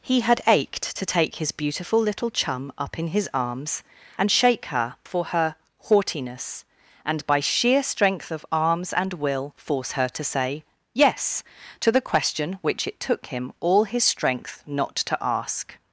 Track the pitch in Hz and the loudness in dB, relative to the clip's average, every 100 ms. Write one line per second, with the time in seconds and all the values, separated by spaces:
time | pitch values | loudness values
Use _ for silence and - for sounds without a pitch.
0 | - 254 214 240 - 180 - - - - | 2 2 4 4 6 4 2 -8 -8 -6
1 | 185 180 160 - 151 - 147 - 175 226 | -2 0 0 -2 -6 -2 -4 -4 0 2
2 | 214 202 233 - - 127 139 - 143 - | 2 -2 -4 -2 -2 -4 -6 -6 -6 -4
3 | 165 190 - 135 123 123 151 - _ - | -2 0 0 -2 -2 -4 -6 -8 _ -20
4 | - - 202 - 247 240 - 139 117 - | -14 -2 0 4 4 2 0 -2 -2 -6
5 | - 180 170 170 160 - _ _ - 208 | -4 -4 0 0 0 -2 _ _ 4 4
6 | 190 151 127 123 - - - _ _ _ | 4 -4 -6 -8 -12 -12 -18 _ _ _
7 | - 156 - 143 - - 240 269 262 - | -4 -2 2 2 2 2 4 4 2 2
8 | 196 185 - 156 - 160 160 170 - - | 2 2 -6 -8 -2 0 2 2 0 -2
9 | 190 175 143 135 143 _ - 139 127 - | -2 -2 -2 -2 -4 _ -4 -2 -2 -2
10 | 127 - 147 139 127 147 _ _ _ 233 | -2 -2 -4 -2 -2 -4 _ _ _ 4
11 | 269 - - - - - - - - 240 | 4 4 -6 -6 -10 -20 -20 0 2 2
12 | - 151 - - 151 190 156 - - - | 2 0 0 -2 -4 -2 -2 -2 -4 -6
13 | - - - 123 127 - 170 190 214 233 | -4 -4 -2 -6 -6 -2 4 4 4 0
14 | - - 143 127 - - - 143 - - | 0 0 0 -2 -8 -16 -6 -4 -2 -4
15 | - - 123 113 113 - - - _ | -4 -2 0 -2 -2 -8 -10 -18 _